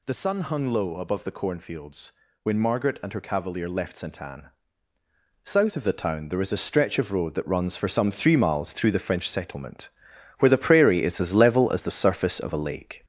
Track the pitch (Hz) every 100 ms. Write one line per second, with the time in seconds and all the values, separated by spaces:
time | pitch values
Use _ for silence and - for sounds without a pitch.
0 | - 127 190 196 165 151 135 113 95 85
1 | 90 101 - - 98 87 - 82 73 -
2 | - _ _ _ 107 107 113 123 135 131
3 | 101 104 - 98 90 87 87 90 87 -
4 | 80 - 71 69 71 _ _ _ _ _
5 | _ _ _ _ - 202 214 151 104 -
6 | 85 78 76 90 95 104 - 151 123 -
7 | 107 98 82 - - 92 90 - 98 -
8 | 101 - 160 156 87 76 76 - 113 92
9 | - 90 - - 90 78 67 - - _
10 | - - - _ 131 127 - 160 131 90
11 | 76 - 87 98 120 120 127 92 87 -
12 | 101 92 90 - - 78 76 73 - -